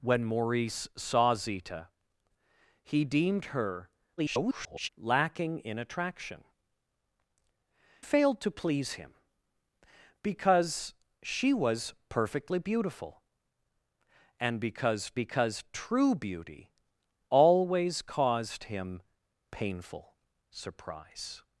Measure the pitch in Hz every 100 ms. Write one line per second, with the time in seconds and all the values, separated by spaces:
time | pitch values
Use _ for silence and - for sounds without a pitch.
0 | 117 123 113 113 117 120 117 - - -
1 | - 120 120 113 113 95 - 85 82 _
2 | _ _ _ _ _ _ _ _ - 147
3 | 143 147 175 196 - 139 104 90 92 _
4 | _ - 151 123 208 - - - - -
5 | 113 127 160 - 165 160 117 107 120 -
6 | 180 - - 82 - _ _ _ _ _
7 | _ _ _ _ _ _ _ _ _ _
8 | - 294 285 240 208 - 170 143 131 -
9 | 69 _ _ _ _ _ _ _ _ -
10 | - _ 214 185 196 180 170 - - _
11 | _ _ - - 262 262 127 113 - -
12 | _ 123 107 143 - 180 185 226 196 -
13 | 78 - _ _ _ _ _ _ _ _
14 | _ _ _ _ 120 117 113 - 123 107
15 | - - 117 135 117 104 - - - 247
16 | 277 185 104 87 82 73 - _ _ _
17 | _ _ _ 135 160 180 180 180 175 165
18 | - - 131 117 113 - - 101 92 90
19 | - _ _ _ _ - 101 90 - -
20 | - _ _ _ _ - 104 - - 78
21 | 78 - - - _ _